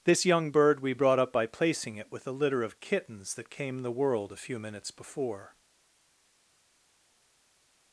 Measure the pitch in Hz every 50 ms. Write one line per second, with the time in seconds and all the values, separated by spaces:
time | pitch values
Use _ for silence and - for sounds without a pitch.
0 | _ 175 170 - - 185 170 170 160 151 139 151 147 147 147 135 135 135 127 120
1 | 143 131 131 127 127 127 - 120 113 113 - - 165 165 156 - - 123 107 104
2 | 107 _ - 110 - 135 127 135 147 139 135 123 113 107 - _ - - 202 190
3 | - - 113 101 95 - - - 113 - - - 143 135 127 131 123 120 117 123
4 | 143 139 123 107 101 95 98 95 - - 127 113 107 107 107 101 - - - -
5 | 117 - - 151 135 120 104 98 98 - _ _ _ _ _ _ _ _ _ _
6 | _ _ _ _ _ _ _ _ _ _ _ _ _ _ _ _ _ _ _ _
7 | _ _ _ _ _ _ _ _ _ _ _ _ _ _ _ _ _ _